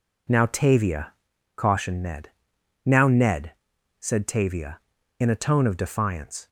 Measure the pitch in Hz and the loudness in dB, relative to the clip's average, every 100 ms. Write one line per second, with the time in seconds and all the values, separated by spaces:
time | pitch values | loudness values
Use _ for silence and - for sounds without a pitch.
0 | _ _ - 120 117 - 143 127 104 76 | _ _ 0 2 2 0 2 4 2 -4
1 | - _ _ _ _ - 110 95 - 90 | -10 _ _ _ _ -2 0 0 -2 -6
2 | 90 76 - _ _ _ _ _ 127 131 | -6 -10 -16 _ _ _ _ _ 2 4
3 | 135 123 117 80 78 _ _ _ _ _ | 6 4 2 0 -8 _ _ _ _ _
4 | - 110 101 113 95 87 73 76 _ _ | -4 -4 -2 -2 -2 -4 -10 -14 _ _
5 | _ _ 120 110 - 147 123 87 95 - | _ _ -2 0 0 2 2 -2 -6 -4
6 | 104 85 71 - - | -4 -6 -12 -16 -16